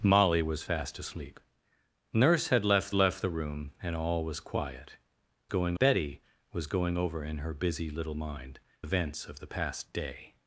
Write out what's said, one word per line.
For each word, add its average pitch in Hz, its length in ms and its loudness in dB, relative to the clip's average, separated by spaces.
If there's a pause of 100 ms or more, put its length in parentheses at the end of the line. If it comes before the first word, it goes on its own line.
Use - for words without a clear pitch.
Molly 95 380 8
was 80 220 -2
fast 78 340 -4
asleep; 76 420 -10 (720)
nurse 143 360 4
had 113 180 4
left 101 300 4
left 95 280 4
the 98 80 0
room, 76 440 -4 (100)
and 85 140 -2
all 82 260 0
was 80 160 -4
quiet; 69 560 -6 (520)
going 90 320 0
Betty 90 420 2 (320)
was 82 140 -2
going 87 320 0
over 80 260 -2
in 78 140 -4
her 78 160 -4
busy 80 380 -2
little 78 240 -4
mind 69 420 -6 (220)
events 80 460 -2
of 76 120 -12
the - 80 -12
past - 460 -6
day. 71 420 -8 (120)